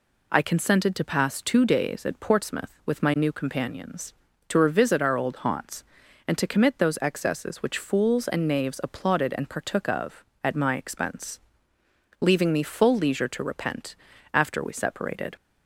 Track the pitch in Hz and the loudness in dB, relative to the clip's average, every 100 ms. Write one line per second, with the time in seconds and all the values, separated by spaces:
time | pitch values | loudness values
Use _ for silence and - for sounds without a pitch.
0 | _ _ _ 143 - 170 - 196 196 190 | _ _ _ 0 2 0 4 2 2 -2
1 | 160 139 135 - - 240 240 131 90 - | -2 0 0 -2 2 2 4 2 0 -4
2 | - - - 214 - - - _ - 151 | -6 -8 0 0 2 -8 -10 _ -6 0
3 | 147 147 151 - 139 135 117 - - - | 2 2 0 -2 -4 -4 -4 -8 -14 -14
4 | - _ _ _ _ 160 156 160 247 156 | -14 _ _ _ _ 4 4 4 2 2
5 | 139 127 127 - 123 76 - - _ _ | 2 0 -2 -2 -2 -2 -6 -18 _ _
6 | _ _ - 175 190 196 254 - 165 151 | _ _ -4 -2 0 4 2 2 0 0
7 | 147 - - 87 - - - - - 196 | -4 -2 -4 -4 -8 -8 -6 -6 -2 2
8 | 220 240 - 170 160 143 135 - - - | 2 2 0 0 0 0 -2 -6 -10 -4
9 | 190 180 135 - 143 151 - 202 - 76 | 0 2 0 -2 -6 -8 -4 -4 -2 -4
10 | - - _ _ 135 131 139 127 - - | -6 -12 _ _ -4 0 0 -2 -6 -6
11 | 85 - - - _ _ _ _ _ _ | -6 -6 -14 -16 _ _ _ _ _ _
12 | _ _ 180 185 170 151 147 - 226 247 | _ _ 2 4 2 0 -2 2 4 4
13 | 147 135 123 - - - - - - - | 0 0 -4 -4 -8 -6 -8 -8 -14 -18
14 | - - _ 143 151 - - - - - | -20 -20 _ 2 2 -2 -6 -4 -4 -4
15 | - - - - _ _ | -8 -6 -8 -10 _ _